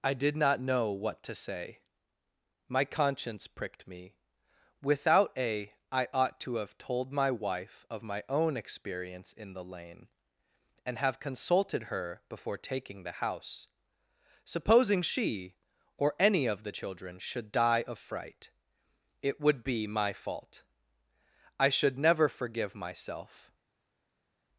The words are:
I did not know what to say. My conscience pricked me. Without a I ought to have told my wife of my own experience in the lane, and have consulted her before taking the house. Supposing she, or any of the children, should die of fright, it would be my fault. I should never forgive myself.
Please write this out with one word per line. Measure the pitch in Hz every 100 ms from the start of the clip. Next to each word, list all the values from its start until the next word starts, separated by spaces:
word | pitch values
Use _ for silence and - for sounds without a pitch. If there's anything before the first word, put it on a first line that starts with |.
I | 135
did | 131 143
not | 147 143 123
know | 131 127 110
what | 98 107 -
to | -
say. | 110 - 92 87 - _ _ _ _ _ _ _ _ _
My | 127
conscience | 139 - 143 139 123 107
pricked | - - 101 - -
me. | 90 90 _ _ _ _ _ _ _
Without | 139 143 160 170 202 131
a | 123 107 101 _ _
I | 131 123
ought | 131 131 -
to | -
have | 117 101 -
told | - 123 131
my | 143 139
wife | 117 101 90 95 - _
of | 110
my | 110 101 -
own | 143 165 127
experience | - - 101 90 90 90 98
in | - 101
the | 92
lane, | 90 90 85 87 110 _ _ _ _ _ _ _ -
and | 120
have | 139 -
consulted | 143 127 - 180 196 127
her | 110 101 87 90 _
before | 107 117 101
taking | - 131 - 101
the | 87
house. | - 113 90 - - - _ _ _ _ _ _ _ -
Supposing | 170 - 233 208 190
she, | 170 - 202 104 92 _ _ _ _ -
or | 143 -
any | 202 196 123
of | 101
the | 107
children, | - 101 87 90 90
should | - 123 107
die | 123 117 117 117
of | 117
fright, | - 98 87 _ - _ _ _ _ _ _ _
it | 139 -
would | 147 139
be | 135 120 107
my | 107 104
fault. | 98 - 87 - - _ _ _ _ _ _ _ _ - -
I | 139
should | - 139 131
never | 156 160 147
forgive | - 120 113 104 104
myself. | 90 - - 82 95 - - _ _ _ _ _ _ _ _ _ _